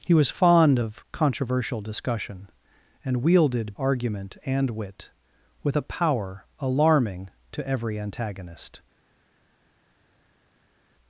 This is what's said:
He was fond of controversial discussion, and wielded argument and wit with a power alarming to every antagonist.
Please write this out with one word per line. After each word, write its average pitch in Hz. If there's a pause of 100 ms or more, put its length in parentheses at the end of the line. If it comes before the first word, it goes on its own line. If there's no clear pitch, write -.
He 175
was 151
fond 165
of 113
controversial 127
discussion, 104 (540)
and 127
wielded 127
argument 120
and 135
wit 107 (540)
with 143
a 147
power 110 (140)
alarming 131 (220)
to -
every 113
antagonist. 101 (2250)